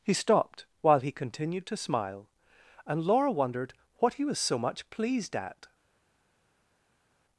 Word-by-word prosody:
He 200 - +2
stopped 210 +3 +3 0.2
while 150 -3 +7
he 145 +2 -4
continued 155 - -6
to 215 - -5
smile 100 - -4 0.6
and 155 +2 -1
Laura 255 +10 +4
wondered 130 - -2 0.2
what 240 +1 +3
he 285 - -2
was - - -2
so - - +2
much - - -4
pleased 225 -4 -3
at. - - -8
160 Hz, 140 wpm, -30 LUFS, -, 0.6 s, while